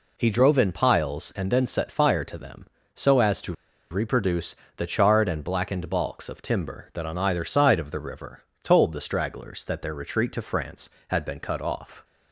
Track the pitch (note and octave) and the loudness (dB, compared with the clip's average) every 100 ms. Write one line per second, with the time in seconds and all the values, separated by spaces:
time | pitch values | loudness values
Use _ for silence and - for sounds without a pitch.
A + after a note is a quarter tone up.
0 | _ _ A#2 G#2 C3+ C#3 G2+ - C3 F2+ | _ _ 0 6 6 6 2 4 4 4
1 | D2 D2 - - F#2+ A#2+ C3 - - - | 2 -4 -6 -4 0 2 2 -2 -2 0
2 | D3 F2 E2+ F2 C#2 - - _ _ - | 2 2 -2 -10 -12 -16 -20 _ _ -2
3 | - C3+ G#2+ G2 - - _ _ _ F2+ | 4 4 4 2 -4 -8 _ _ _ -4
4 | A2 B2 G2 F2 - - _ - E2+ - | 0 2 2 0 -2 -10 _ -6 -4 2
5 | G2+ G#2+ G2+ D#2+ D2 F#2 F#2+ F#2+ F2+ F#2 | 4 6 2 -2 -2 -2 -2 -4 -2 -2
6 | D#2 - - - - A2 D2 - - - | -2 -4 -10 -10 -2 -2 -2 -8 -10 -8
7 | D#2+ F2 G2 F2 E2 C#3 C#3+ F#2 D2 D2+ | -6 -2 0 0 0 2 4 4 0 -6
8 | C#2+ C2 C2 C2 _ _ - F3 F#2+ D2+ | -8 -10 -14 -16 _ _ 2 4 4 0
9 | - F#2 D2 C2 G#1+ - - E2 D#2 D2+ | -4 -2 -2 -6 -12 -12 -6 -4 -4 -6
10 | C#2+ A2+ A#2+ - - E2+ C#2 - - _ | -4 -2 0 -2 -2 -4 -4 -10 -14 _
11 | _ F2 D2+ D2 - D#2 D#2 - - - | _ -2 -2 -8 -6 -4 -4 -6 -8 -20
12 | _ _ _ | _ _ _